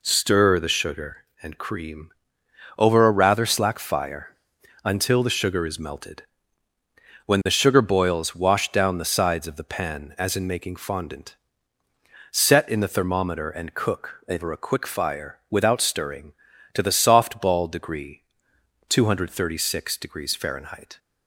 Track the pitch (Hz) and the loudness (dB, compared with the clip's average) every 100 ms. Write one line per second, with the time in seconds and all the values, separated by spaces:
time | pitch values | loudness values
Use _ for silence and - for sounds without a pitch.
0 | - - - 101 101 90 80 - 80 73 | 0 -2 2 4 4 4 0 -2 -2 -6
1 | 73 - _ _ 78 76 - 101 80 78 | -12 -16 _ _ -18 -12 -10 -10 -10 -14
2 | 80 _ _ _ _ _ - - 110 113 | -18 _ _ _ _ _ -20 4 6 8
3 | 113 101 95 104 113 - 107 - - 73 | 6 8 6 6 0 0 -2 -2 -6 -4
4 | 71 73 - _ _ _ _ _ 104 98 | -4 -10 -14 _ _ _ _ _ -4 -2
5 | - 123 123 - 98 87 80 80 78 73 | 2 2 2 0 -2 -2 -4 -8 -10 -12
6 | - - - _ _ _ _ _ _ _ | -14 -20 -20 _ _ _ _ _ _ _
7 | _ - - 101 98 - 139 135 101 95 | _ -18 0 0 2 4 6 6 6 2
8 | 90 85 82 85 92 101 - 101 95 90 | 2 0 -4 0 2 2 2 0 0 0
9 | 82 - 90 82 80 76 80 - 87 73 | -2 0 0 0 -6 -12 -10 -8 -6 -8
10 | 73 - 92 98 92 90 92 90 - 95 | -12 -6 -4 -4 -4 -6 -8 -10 -6 -6
11 | 78 71 - _ _ _ _ _ _ _ | -6 -12 -16 _ _ _ _ _ _ _
12 | _ - - - - 143 - 110 98 - | _ -20 -8 -2 6 4 4 -2 -2 -2
13 | 92 90 90 80 78 78 82 - - 95 | -2 -2 -2 -4 -8 -8 -10 -6 -6 -6
14 | - - - 90 85 78 - 131 - - | -10 -18 -8 -6 -6 -8 -4 -6 -4 -4
15 | 82 73 71 - _ 101 107 120 - - | -4 -4 -12 -18 _ 0 2 2 -2 -4
16 | 73 69 76 _ _ _ - - 90 - | -6 -10 -16 _ _ _ -8 -4 0 2
17 | - 117 - - 95 87 85 85 - 78 | 8 6 6 -4 0 0 -2 -6 -8 -10
18 | 71 71 _ _ _ _ _ _ _ - | -10 -18 _ _ _ _ _ _ _ 2
19 | 110 95 87 - 87 80 - 78 - - | 2 0 -2 -4 -4 -2 -4 -6 -6 -8
20 | - 78 73 - 80 69 71 - - - | -10 -10 -8 -6 -6 -8 -12 -18 -18 -20
21 | _ _ | _ _